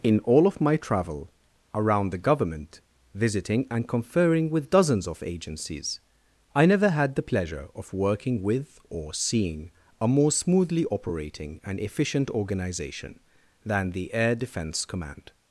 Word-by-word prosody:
In 110 Hz, -3 st, +5 dB
all 150 Hz, +10 st, +7 dB
of 200 Hz, -, -2 dB
my 155 Hz, 0 st, +4 dB
travel 85 Hz, -, -4 dB, 0.5 s
around 105 Hz, -2 st, +2 dB
the 95 Hz, -, -6 dB
government, 85 Hz, -, -1 dB, 0.3 s
visiting 110 Hz, +2 st, 0 dB
and 115 Hz, 0 st, -3 dB
conferring 160 Hz, +7 st, +2 dB
with 155 Hz, -3 st, -2 dB
dozens 140 Hz, -, +5 dB
of 85 Hz, -1 st, -8 dB
agencies, 80 Hz, -2 st, -7 dB, 0.6 s
I 145 Hz, +3 st, +7 dB
never 205 Hz, +3 st, +6 dB
had 145 Hz, -6 st, +1 dB
the 155 Hz, -, 0 dB
pleasure 85 Hz, -, -3 dB
of -, -, -13 dB
working 100 Hz, +5 st, -1 dB
with 115 Hz, +9 st, -3 dB
or 80 Hz, -2 st, -9 dB
seeing 85 Hz, -8 st, -1 dB, 0.3 s
a 110 Hz, -, 0 dB
more 145 Hz, +4 st, +5 dB
smoothly 175 Hz, -1 st, +3 dB
operating 80 Hz, -5 st, -7 dB
and 100 Hz, -1 st, -7 dB
efficient 135 Hz, +5 st, -1 dB
organization 95 Hz, -4 st, -5 dB, 0.4 s
than 100 Hz, -3 st, -1 dB
the 90 Hz, 0 st, -7 dB
Air 115 Hz, +1 st, +2 dB
Defense 110 Hz, -10 st, -4 dB
Command. 80 Hz, -7 st, -11 dB
110 Hz, 145 wpm, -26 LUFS, 90-145 Hz, 0.6 s, all